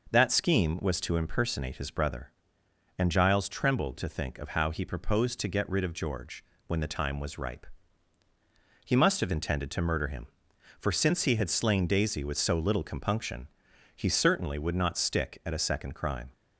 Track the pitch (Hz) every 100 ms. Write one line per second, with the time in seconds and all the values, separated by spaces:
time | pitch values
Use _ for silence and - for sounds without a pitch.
0 | - 117 127 - - 143 80 82 95 85
1 | - 85 82 - - - 65 65 76 -
2 | 73 60 - _ _ _ _ _ _ -
3 | 90 90 92 101 - - 135 131 69 67
4 | 80 - 67 - 71 80 78 78 90 87
5 | - 107 123 - 101 98 - 95 90 82
6 | 80 64 62 - _ _ _ 82 76 -
7 | 71 71 71 - 65 62 - - _ _
8 | _ _ _ _ _ _ _ _ - 123
9 | 180 - 90 80 - 73 69 - 85 80
10 | 71 65 57 _ _ _ - - 104 90
11 | 151 180 - 110 98 - 113 98 87 98
12 | 107 - 71 73 - 82 82 107 - -
13 | - 110 - 60 64 _ _ _ _ -
14 | 95 - 165 180 82 73 80 87 90 -
15 | - - 69 - 87 80 - 69 73 67
16 | 76 64 60 _ _